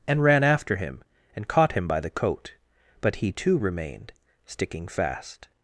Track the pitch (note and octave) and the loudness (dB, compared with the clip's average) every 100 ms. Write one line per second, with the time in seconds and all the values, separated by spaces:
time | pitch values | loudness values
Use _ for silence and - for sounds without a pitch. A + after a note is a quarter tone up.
0 | - D3 D3 C#3+ C#3 D3+ - F#2+ D#2+ B1+ | 0 4 6 6 6 2 0 -4 -4 -10
1 | _ _ _ - G#2+ - D#3+ - F2 D#2+ | _ _ _ -10 0 4 4 2 0 -2
2 | E2 - G#2 D#2 - _ _ _ _ _ | -4 -2 -2 -2 -10 _ _ _ _ _
3 | A2 - G#2 - F#3 F3 G2 F2 D#2 G#1+ | -2 0 -4 -2 0 2 0 -4 -8 -10
4 | G#2 _ _ _ _ - F#2+ E2 E2+ - | -18 _ _ _ _ -8 -6 -6 -8 -4
5 | D#2+ C2 - - - _ | -4 -4 -12 -20 -20 _